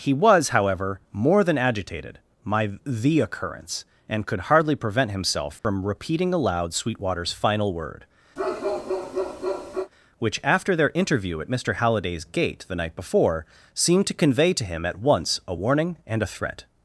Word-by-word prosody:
He 140 - +2
was, 175 - +7
however, 95 -1 +1
more 155 - +4
than 175 -6 +2
agitated 120 -7 -2 0.3
my 105 +1 0
the 140 +4 +2
occurrence 135 - -4 0.2
and 110 -1 -3
could - - -5
hardly 155 0 +6
prevent 120 -1 0
himself 95 -3 -1
from 100 -4 -3
repeating 165 - -1
aloud 85 - 0
Sweetwater's 95 -4 -2
final 105 -1 +1
word, 80 -7 -10 2.1
which 110 -3 -1
after 185 +1 +3
their 150 -4 +3
interview 115 - 0
at - - -10
Mister 125 0 -1
Halliday's 95 -8 0
gate, 85 - -2
the 95 - -6
night 85 -1 -4
before, 80 -1 +1 0.3
seemed 180 +4 +5
to 210 - -1
convey 165 0 +4
to 125 - -1
him 85 -1 -6
at 90 - -4
once - - +3
a 90 - -5
warning 145 - +1
and 110 0 -3
a 100 - -1
threat. - - -7
110 Hz, 155 wpm, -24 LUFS, 95-155 Hz, 2.1 s, was